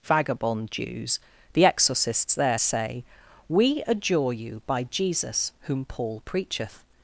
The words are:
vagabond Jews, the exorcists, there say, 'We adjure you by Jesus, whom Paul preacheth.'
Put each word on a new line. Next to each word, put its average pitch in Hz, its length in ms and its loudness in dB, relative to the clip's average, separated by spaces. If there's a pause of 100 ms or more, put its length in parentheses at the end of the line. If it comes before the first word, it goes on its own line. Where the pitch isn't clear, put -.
vagabond 117 680 0
Jews, 117 480 -6 (340)
the 165 120 8
exorcists, - 720 2
there 123 240 2
say, 117 500 -2 (440)
'We 247 380 4
adjure 170 460 2
you 110 340 -8
by 127 180 -2
Jesus, - 680 -2 (100)
whom 135 220 -4
Paul 113 400 -6
preacheth.' - 600 -6 (180)